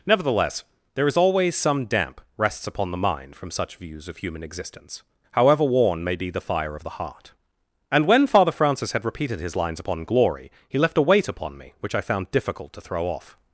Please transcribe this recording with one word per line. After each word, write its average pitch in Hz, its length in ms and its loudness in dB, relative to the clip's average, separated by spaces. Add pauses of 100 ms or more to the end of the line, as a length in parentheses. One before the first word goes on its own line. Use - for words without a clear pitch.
Nevertheless, 139 580 2 (320)
there 143 120 0
is 143 100 2
always 185 380 2
some 143 300 0
damp 98 360 -2 (160)
rests - 300 -2
upon 98 240 -4
the 90 60 -6
mind 76 380 -4
from - 160 -12
such - 260 -6
views 78 300 -12
of 85 100 -12
human 82 260 -8
existence, - 600 -14 (280)
however 143 320 4
worn 117 400 2
may 90 120 -2
be 90 140 -6
the 87 120 -4
fire 78 340 -4
of 76 120 -12
the - 160 -10
heart; - 320 -12 (580)
and 147 160 2
when 254 180 6
Father 185 280 6
Francis 139 400 0
had 107 120 -2
repeated 113 360 -4
his 87 160 -4
lines 82 260 -2
upon 82 240 -4
Glory, 82 480 2 (180)
he 135 100 -2
left 160 200 2
a 151 40 4
weight 190 260 4
upon 73 280 -8
me 65 220 -20
which - 160 -6
I 104 60 0
found 95 320 -4
difficult 98 400 -4
to - 80 -16
throw 87 260 -4
off. - 300 -8 (160)